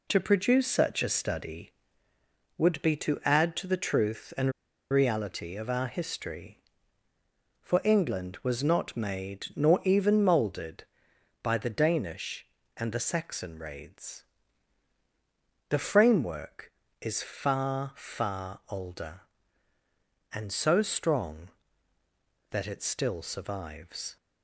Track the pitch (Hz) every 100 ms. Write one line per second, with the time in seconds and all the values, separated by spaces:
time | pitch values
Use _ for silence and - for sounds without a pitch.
0 | _ 196 185 202 - 254 254 - 143 -
1 | 117 - - 85 82 80 95 _ _ _
2 | _ _ _ _ _ - 165 160 160 151
3 | - 143 143 151 170 - 180 185 - 135
4 | 107 113 - - 135 - _ _ _ 139
5 | 131 110 104 - 87 98 110 123 127 175
6 | 165 - 87 80 95 - _ _ _ _
7 | _ _ _ _ _ _ - 180 214 214
8 | 147 98 92 92 127 117 143 175 - -
9 | 104 95 95 98 - - 147 180 185 202
10 | 190 214 202 165 107 90 82 98 - _
11 | _ _ _ _ 113 113 120 110 156 165
12 | 92 80 - - _ _ _ - 113 117
13 | - 165 - - 87 80 80 71 76 -
14 | - - _ _ _ _ _ _ _ _
15 | _ _ _ _ _ _ _ 143 - 202
16 | 233 208 95 76 76 - - _ _ _
17 | 117 - - - 143 135 135 135 139 -
18 | - - 110 95 92 98 - 98 90 90
19 | 82 87 _ _ _ _ _ _ _ _
20 | _ _ _ 107 104 - 156 185 214 -
21 | 170 143 85 78 87 _ _ _ _ _
22 | _ _ _ _ _ 104 101 98 - -
23 | 131 87 - - 95 98 82 76 87 -
24 | - - _ _